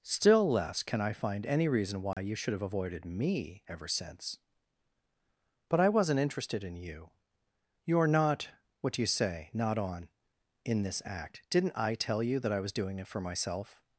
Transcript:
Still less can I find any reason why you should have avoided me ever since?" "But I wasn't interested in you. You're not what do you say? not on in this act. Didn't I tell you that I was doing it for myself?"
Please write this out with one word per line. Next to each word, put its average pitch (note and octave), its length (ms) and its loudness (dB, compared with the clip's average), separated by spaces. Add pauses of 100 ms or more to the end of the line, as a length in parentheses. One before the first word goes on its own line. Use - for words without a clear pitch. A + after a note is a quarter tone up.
Still G#3 460 6
less G2 320 0
can - 180 -2
I G#2 140 0
find G#2 320 -4
any D3 220 2
reason G2+ 340 0
why F#2+ 200 -4
you G2+ 120 -4
should A2 200 -2
have G2 100 -2
avoided F#2 420 -4
me F#2+ 640 -4
ever D#2+ 200 -10
since?" - 520 -8 (1300)
"But E3 100 4
I F#3 100 6
wasn't F3+ 300 4
interested C3+ 440 -2
in F2 120 -8
you. F2 360 -10 (720)
You're E3 240 4
not D3+ 400 2 (300)
what C3 140 -2
do - 80 -2
you A2+ 40 4
say? F2 460 -2
not A2 260 0
on F2+ 300 -4 (560)
in A2 200 2
this F#2+ 200 -4
act. E2+ 460 -8
Didn't F3+ 260 2
I A2 200 0
tell A2+ 280 -2
you B2+ 160 0
that A2+ 140 0
I G2 80 0
was G2 100 -6
doing F#2+ 280 -4
it F#2 100 -10
for G#2+ 100 -6
myself?" F2+ 640 -6 (160)